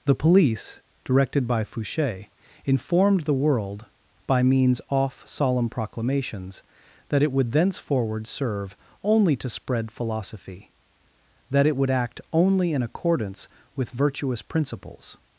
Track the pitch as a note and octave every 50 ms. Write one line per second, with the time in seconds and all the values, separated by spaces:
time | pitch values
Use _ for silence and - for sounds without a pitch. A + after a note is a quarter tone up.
0 | _ C#3+ C3+ - - D#3+ F3+ G3 F3+ A#2+ A2 - - - - - _ _ _ _
1 | _ - C3 C3+ C3+ B2+ - D3 B2+ A#2 B2 A2+ G#2+ - - A#2 A2 - - -
2 | D3+ B2+ G2 F#2+ G#2+ _ _ _ _ _ - - _ C3+ C3+ B2+ - - E3+ F3
3 | G3 G3+ G3+ F3+ D3 D3+ C#3+ C3 C#3 D#3 C#3 A2+ G2+ G2 G2+ G#2 A2 _ _ _
4 | _ _ _ _ _ - C3+ B2+ B2+ C3 C3+ C3 C3 B2+ B2+ - - _ C#3 C3+
5 | C3+ C3+ - - - - - - D3 B2+ B2+ B2+ A#2+ A#2 - B2 A2 - - A#2
6 | A2+ B2 C#3 C#3 C3 - - G2 F#2 F#2+ G2 - _ _ _ _ _ - _ _
7 | _ _ D3 C#3+ C#3 D3 B2+ C3+ B2+ A#2 A2+ D3+ F3 G3 F3 - - - D3 C3
8 | A#2 A2 A2 A2 A2 - - - C#3 A#2 G#2 G2+ G2+ F#2+ - _ - _ _ _
9 | - G#3 A3 A3 G#3 F3 C#3+ B2 - B2 - - _ - B2+ A#2 A2+ A2+ _ -
10 | A#2+ A2+ A2 A2 G2+ - - G#2 - - F#2 F#2 - _ _ _ _ _ _ _
11 | _ _ _ _ _ _ _ _ _ _ C3 C#3 C#3 D3+ C#3 C3 C3+ B2+ C3 B2+
12 | B2 A#2+ _ - - _ - D#3+ F3+ F#3+ G3 F#3 F3+ F3 D#3 C3+ B2 G#2+ _ -
13 | - E3+ E3+ C#3 A2 G2 F#2+ - - - _ _ _ _ _ - B2+ - - A#2+
14 | C#3 D3 C#3 - D3 C3 B2 A2 - _ - D#3+ D3+ - A#2+ F#2+ - - - -
15 | - - - _ _ _ _